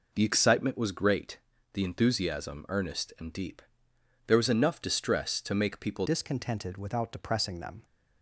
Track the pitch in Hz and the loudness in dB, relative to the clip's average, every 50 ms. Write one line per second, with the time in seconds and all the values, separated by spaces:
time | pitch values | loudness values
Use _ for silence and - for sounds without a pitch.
0 | _ _ _ 101 107 104 - - - 117 113 - - 131 - - 117 101 92 - | _ _ _ 2 2 2 4 4 6 6 6 4 4 -2 -2 0 -2 -2 -2 2
1 | 92 104 101 90 - - - - _ _ _ _ _ _ - 101 95 90 85 - | 2 4 4 2 0 -8 -16 -20 _ _ _ _ _ _ -4 -4 -2 -2 2 4
2 | 117 123 120 - 90 82 76 73 - 76 73 73 - - 92 101 92 80 71 - | 4 4 4 2 0 0 -2 -2 -6 -8 -10 -10 -8 -2 -2 -2 -2 -2 -4 -6
3 | - - - - 82 80 - 98 95 - - - - _ _ _ _ _ _ _ | -8 -8 -10 -10 -10 -8 -6 -6 -6 -6 -8 -14 -20 _ _ _ _ _ _ _
4 | _ _ _ _ _ - 113 117 113 120 117 110 135 165 165 - - 90 - - | _ _ _ _ _ 4 6 6 6 4 4 4 4 2 0 -2 -4 -4 -4 -2
5 | - - 107 78 71 - - - - - 101 101 107 101 - - - 104 101 - | 0 0 0 0 0 -4 -6 -6 -4 -2 0 0 0 0 -2 -4 -6 -6 -4 -2
6 | 95 - 160 - - - 147 120 - - 117 98 - 92 90 98 101 104 - 120 | -2 0 0 -2 -2 -4 -6 -4 -2 -4 -4 -4 -4 -8 -8 -8 -6 -4 -2 -2
7 | 117 - - - - - 113 107 - 104 90 85 - - - 110 - _ _ _ | -2 -4 -6 -14 -2 -2 0 0 0 -4 -6 -8 -10 -10 -12 -14 -20 _ _ _
8 | _ _ _ _ | _ _ _ _